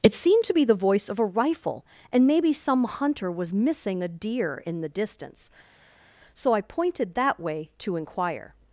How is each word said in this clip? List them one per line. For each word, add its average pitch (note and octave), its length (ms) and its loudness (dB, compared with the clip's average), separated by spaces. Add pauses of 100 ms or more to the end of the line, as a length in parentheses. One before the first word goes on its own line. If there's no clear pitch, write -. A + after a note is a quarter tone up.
It A3 120 8
seemed G#4+ 300 4
to F#4+ 80 -2
be D#4 120 4
the A3+ 80 4
voice G3 360 2
of G#3 100 -6
a A#3 60 2
rifle, G3+ 600 -2 (260)
and B3+ 140 6
maybe D#4 280 2
some C4 320 0
hunter F#3+ 460 -4
was F3 220 -4
missing G3+ 480 0
a F3+ 60 -4
deer F3 580 -4
in E3+ 160 -6
the D#3+ 80 -6
distance, - 640 -8 (840)
so B3 180 0
I G#3+ 100 4
pointed D#4+ 520 -4
that B3+ 240 0
way D#3 400 -6
to F3 180 -4
inquire. D#3+ 580 -6 (180)